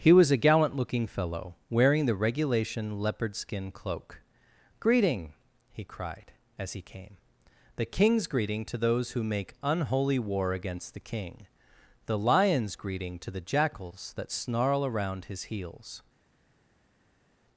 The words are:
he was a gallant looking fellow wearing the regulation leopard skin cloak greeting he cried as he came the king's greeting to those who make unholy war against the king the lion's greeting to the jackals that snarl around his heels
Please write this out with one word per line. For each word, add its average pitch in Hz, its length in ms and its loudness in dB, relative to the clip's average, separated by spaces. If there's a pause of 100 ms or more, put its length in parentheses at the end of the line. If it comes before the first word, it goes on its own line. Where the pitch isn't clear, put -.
he 156 100 8
was 175 200 10
a 139 60 4
gallant 151 380 4
looking 120 340 -2
fellow 85 480 -6 (140)
wearing 139 360 4
the 113 100 2
regulation 110 840 -2
leopard 107 340 -2
skin 95 340 -6
cloak - 520 -8 (580)
greeting 160 540 2 (400)
he 107 100 -10
cried 87 480 -10 (260)
as 98 140 -8
he 98 80 -8
came 95 380 -16 (580)
the 120 80 -2
king's 214 420 4
greeting 107 380 -2
to - 140 -8
those 117 340 2
who 117 120 -2
make 104 380 -4
unholy 139 560 0
war 98 360 0
against 90 400 -6
the 101 80 -12
king 101 460 -10 (580)
the 110 120 -2
lion's 127 600 2
greeting 90 420 -6
to - 120 -10
the 92 100 -6
jackals 117 720 -4
that - 160 -8
snarl 135 540 -2
around 98 400 -4
his - 260 -12
heels 90 540 -10 (1500)